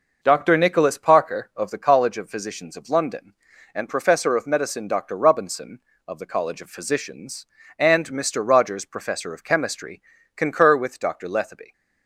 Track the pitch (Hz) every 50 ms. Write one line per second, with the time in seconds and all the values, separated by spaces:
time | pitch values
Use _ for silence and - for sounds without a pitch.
0 | _ _ _ _ _ 135 143 147 - 175 165 160 170 180 - 175 156 139 135 -
1 | _ - 160 156 - - 95 101 - _ _ - 107 98 - 104 - 147 143 131
2 | 123 117 - 110 92 _ - 107 98 107 - - 90 82 - 87 - 117 147 165
3 | 165 127 78 - _ - _ _ _ _ _ _ - _ _ - 117 - - 135
4 | - 185 170 151 - 156 123 113 - 143 147 147 143 - - 120 107 98 107 98
5 | - - 101 92 120 156 156 117 101 85 - - 69 62 110 - _ _ _ _
6 | _ - 90 78 90 _ - 98 87 82 85 80 85 - - - 87 - 147 143
7 | - - 67 67 95 143 - - - _ _ _ - - - - 147 160 165 165
8 | 160 - 135 135 135 - - 131 104 113 131 127 113 104 98 98 - _ - 104
9 | - - 95 - - 87 80 - _ - 165 165 135 101 - - - - 90 _
10 | _ _ _ _ _ _ _ - 160 147 - - 170 151 151 135 123 127 - -
11 | - 87 78 _ 90 90 95 110 101 - - - - - _ _ _ _ _ _
12 | _